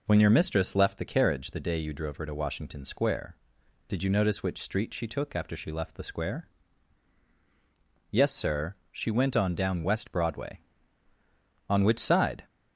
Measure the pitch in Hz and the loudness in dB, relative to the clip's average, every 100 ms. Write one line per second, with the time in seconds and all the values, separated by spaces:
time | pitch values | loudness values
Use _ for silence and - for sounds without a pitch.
0 | - 107 107 110 - 101 92 98 98 - | 4 6 8 6 4 2 2 4 2 2
1 | - 135 110 67 65 82 78 82 78 76 | -2 2 2 2 -4 -6 -2 -2 -2 -4
2 | 76 71 76 76 73 - 76 73 67 - | -6 -6 -6 -4 -4 -4 -8 -8 -10 -4
3 | 113 67 - - _ _ _ _ _ 92 | -2 -2 -8 -18 _ _ _ _ _ -2
4 | 95 101 107 104 95 - - 95 110 - | 2 2 2 0 -4 -6 -4 -4 -4 -6
5 | 113 - - 82 - 82 82 78 80 - | -6 -6 -4 -6 -6 -8 -6 -6 -6 -8
6 | - - 82 131 - _ _ _ _ _ | -10 -6 -4 -6 -10 _ _ _ _ _
7 | _ _ _ _ _ _ _ _ _ _ | _ _ _ _ _ _ _ _ _ _
8 | _ 107 139 - 82 76 82 - _ - | _ 2 2 2 -2 -2 -4 -8 _ -8
9 | - 110 135 123 95 85 95 92 82 107 | -2 0 0 0 0 0 -2 0 0 -2
10 | - 90 82 - 50 - _ _ _ _ | -2 -2 -2 -2 -12 -14 _ _ _ _
11 | _ _ _ _ _ _ - 101 98 113 | _ _ _ _ _ _ -2 4 4 2
12 | - 180 104 58 - _ _ | 4 4 2 -2 -14 _ _